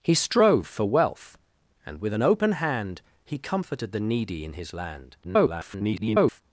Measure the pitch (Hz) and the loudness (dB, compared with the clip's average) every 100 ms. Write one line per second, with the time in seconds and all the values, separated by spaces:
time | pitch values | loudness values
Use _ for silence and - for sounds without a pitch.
0 | - 165 - 233 214 139 - - 104 139 | 2 0 2 4 6 4 0 -4 0 2
1 | 135 - - - _ _ _ _ - 76 | 2 -2 -20 -20 _ _ _ _ -16 -8
2 | 107 107 131 208 214 165 160 123 101 87 | -4 2 2 2 0 0 -2 -4 -6 -10
3 | _ _ _ 143 - 190 175 139 107 104 | _ _ _ -10 -4 -4 -4 -6 -6 -4
4 | 107 120 104 82 78 78 85 87 87 71 | -2 -2 -2 -6 -8 -10 -10 -8 -10 -10
5 | 64 _ 87 104 170 82 - 98 104 - | -16 _ 0 2 4 0 -8 -4 -2 -2
6 | 113 151 175 - _ | 0 2 2 0 _